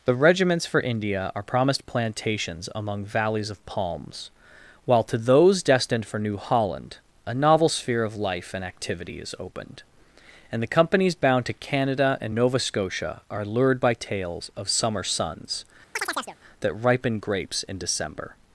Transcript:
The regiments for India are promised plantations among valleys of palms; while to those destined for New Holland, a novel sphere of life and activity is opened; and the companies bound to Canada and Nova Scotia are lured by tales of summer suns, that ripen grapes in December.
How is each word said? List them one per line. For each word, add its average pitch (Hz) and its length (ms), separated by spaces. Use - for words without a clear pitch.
The 127 80
regiments 175 500
for - 160
India 104 540
are 101 80
promised 131 420
plantations 107 880
among 104 320
valleys 110 460
of - 160
palms; 87 640
while 120 180
to - 140
those 151 440
destined 123 460
for - 100
New 107 200
Holland, 92 600
a 113 80
novel 156 340
sphere 117 340
of 107 140
life 92 380
and 92 100
activity 87 540
is - 200
opened; - 440
and 117 80
the 113 140
companies 180 400
bound 127 320
to - 200
Canada 135 540
and 107 160
Nova 123 280
Scotia - 680
are 104 160
lured 127 360
by 120 120
tales 90 600
of 104 140
summer 110 340
suns, - 640
that 101 100
ripen 120 460
grapes 98 500
in 98 100
December. - 580